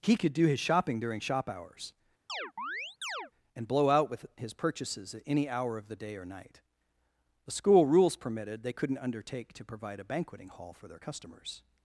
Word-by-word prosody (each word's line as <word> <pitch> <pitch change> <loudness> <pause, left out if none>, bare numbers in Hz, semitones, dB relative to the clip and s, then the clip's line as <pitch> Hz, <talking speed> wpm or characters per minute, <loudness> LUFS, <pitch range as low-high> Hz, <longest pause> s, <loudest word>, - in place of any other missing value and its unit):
He 220 +5 +6
could 165 -9 +1
do 165 +3 +5
his 140 -5 +2
shopping 160 -7 +2
during 115 -1 -4
shop 130 +4 -1
hours, - - -10 1.6
and 115 - -8
blow 140 +4 +4
out' 145 0 +6
with 120 - -9
his 115 -2 -9
purchases 130 - -4
at 110 - -15
any 145 0 +1
hour 120 -2 -2
of 105 -1 -11
the 110 - -10
day 105 -1 -10
or 90 -2 -12
night 95 0 -16 0.8
the - - -11
School 195 -5 +8
rules 170 +3 +6
permitted. 110 -2 -7
They 125 0 -5
couldn't 135 -2 -2
undertake 125 -1 -7
to - - -14
provide 105 -3 -11
a - - -15
banqueting 95 - -6
hall 85 0 -15
for - - -20
their - - -18
customers." - - -11
125 Hz, 185 wpm, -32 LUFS, 110-145 Hz, 1.6 s, School